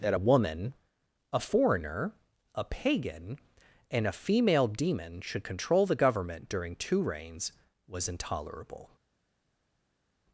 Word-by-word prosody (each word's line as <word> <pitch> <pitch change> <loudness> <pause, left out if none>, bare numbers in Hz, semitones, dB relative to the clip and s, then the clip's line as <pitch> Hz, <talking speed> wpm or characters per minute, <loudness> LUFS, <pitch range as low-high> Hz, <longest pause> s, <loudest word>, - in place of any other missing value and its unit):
That 100 -2 +2
a - - +4
woman, 110 - +3 0.6
a - - +2
foreigner, - - +2 0.4
a - - -2
pagan, 95 - -2 0.5
and 115 -3 +1
a 100 - 0
female 195 - +4
demon 105 - -3
should 95 - -6
control 170 - +2
the 165 - +1
government 95 - +1
during 85 -1 -4
two 190 +1 0
reigns 80 - -5 0.3
was 90 0 -3
intolerable. 85 - -8
105 Hz, 115 wpm, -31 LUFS, 85-140 Hz, 0.6 s, a